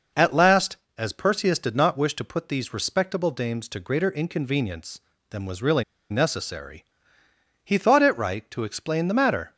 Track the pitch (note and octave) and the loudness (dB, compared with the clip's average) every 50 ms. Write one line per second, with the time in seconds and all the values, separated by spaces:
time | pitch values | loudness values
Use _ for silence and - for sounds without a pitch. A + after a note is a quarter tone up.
0 | _ _ _ D3+ E3 - C#3 D3+ F3 F#3+ F#3+ F#3+ - - - _ _ _ _ - | _ _ _ 2 2 4 6 6 6 6 6 4 2 -2 -10 _ _ _ _ -6
1 | A2+ G#2 - - - F#3+ G#3+ - - F#3+ E3+ - - A#2+ G#2+ B2+ D3+ F3 - C3 | -6 -6 -6 0 0 0 0 2 0 0 0 0 -2 -2 2 2 2 2 2 0
2 | D3 D3+ - - - _ - E3 - - D3 C3+ A#2 - - G#2 - - _ F#3+ | -2 -2 -2 -6 -10 _ -6 -6 -6 -4 -6 -6 -6 -6 -6 -6 -6 -2 _ -2
3 | F3+ F#3 - F#3 F3+ E3+ C3 - A#2+ A#2 A#2 A#2 A2 - - G#2 F2+ - B2+ D#3 | -2 0 -2 -2 -2 -2 -2 -2 -4 -4 -4 -6 -8 -8 -12 -12 -6 -4 -2 0
4 | F#3 G3 F#3+ D3 D#3+ E3+ - E3 C#3 B2 C3+ C#3+ B2+ G2 F2 D#2+ - - - - | 0 -2 -2 -2 -6 -4 -4 -6 -2 0 0 -2 0 -2 -6 -8 -12 -16 -18 -18
5 | _ _ _ _ _ _ - G#2 G2 F#2+ F#2 F#2 A2+ C#3+ D#3+ C#3 A2 _ _ _ | _ _ _ _ _ _ -8 -6 -6 -6 -6 -2 0 0 2 2 0 _ _ _
6 | _ _ G#2 A#2+ D3+ - - F2+ - - F2 D2+ C#2+ C#2 D2+ - _ _ _ _ | _ _ 0 0 0 0 0 -8 -8 -8 -10 -12 -12 -14 -18 -20 _ _ _ _
7 | _ _ _ _ _ _ _ _ _ _ _ _ _ - G3+ F#3+ - A3+ C4 D4 | _ _ _ _ _ _ _ _ _ _ _ _ _ -2 -2 2 6 6 6 8
8 | C#4+ C#4+ - A#2+ A2 F#2 F#2+ G#2+ _ _ - C3 A2+ G#2 - - _ - D#3 D#3+ | 6 4 2 0 -4 -4 -4 -6 _ _ -6 -6 -6 -6 -6 -8 _ -4 -2 0
9 | E3 F3+ G#3 B3+ C#4 B3+ D3+ F2+ D#2+ - _ | 0 0 0 2 2 2 0 -2 -6 -8 _